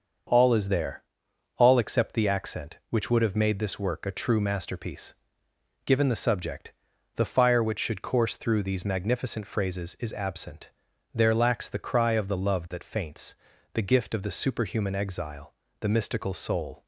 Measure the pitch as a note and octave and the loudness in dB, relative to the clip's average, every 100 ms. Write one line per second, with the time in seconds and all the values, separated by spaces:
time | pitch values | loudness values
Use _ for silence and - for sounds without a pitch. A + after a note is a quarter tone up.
0 | _ _ - B2 B2+ A2+ G2 F#2 D2 - | _ _ 2 4 6 4 2 0 0 -6
1 | _ _ _ _ _ - B2 C3 A2 - | _ _ _ _ _ 4 6 6 4 0
2 | A2+ - G2+ G2 - E2+ D2+ - _ A2+ | 0 0 2 0 -2 -6 -8 -14 _ -2
3 | - A#2+ A2 G2 G#2+ G2+ G#2 - G2 D#2+ | 2 2 2 2 0 0 -4 -2 -4 -2
4 | F#2+ - - A2 G2+ G2+ - F#2 F#2 D2 | -4 -4 0 2 2 -2 -4 -6 -6 -8
5 | - - _ _ _ _ _ _ - C3 | -10 -12 _ _ _ _ _ _ 0 2
6 | C#3+ A#2 - G2 F2+ C#2+ - _ _ _ | 4 2 0 0 -4 -8 -14 _ _ _
7 | _ - A2 - B2 A#2+ A2 G#2 - G2 | _ -4 0 4 4 4 0 -2 -4 -4
8 | - B2 A2+ - - G#2+ F#2+ F#2+ - F#2+ | 0 0 0 -2 0 0 0 -2 -2 -2
9 | F#2 B2+ B2+ - G2+ - F#2+ F2+ F2 - | 0 -2 -2 -4 -4 -2 -2 -2 -6 -6
10 | A2 - G2 - - D2+ - _ _ _ | -6 -4 -4 -4 -6 -8 -18 _ _ _
11 | _ A2+ A2+ A2+ A#2+ A#2+ - G#2 - B2 | _ 2 2 4 2 0 -4 -6 -2 2
12 | A#2 A2+ G2+ F#2+ G2 F#2+ E2+ F2 - G#2+ | 2 0 0 0 0 0 -4 -10 -6 -6
13 | D#2+ - - - _ _ _ - G2 B2 | -4 -6 -8 -8 _ _ _ -4 2 0
14 | - G#2+ G2+ - C#3 - G#2+ A2+ G2+ G2 | 2 -4 -2 0 -2 -2 -2 -2 -2 -2
15 | G2+ F2+ D2+ D2 D2 _ _ _ G#2 A2 | -4 -4 -6 -10 -14 _ _ _ 0 2
16 | - A2 G2+ F2+ - F#2 D2 C#2 | 2 -2 -2 -2 -2 -2 -4 -10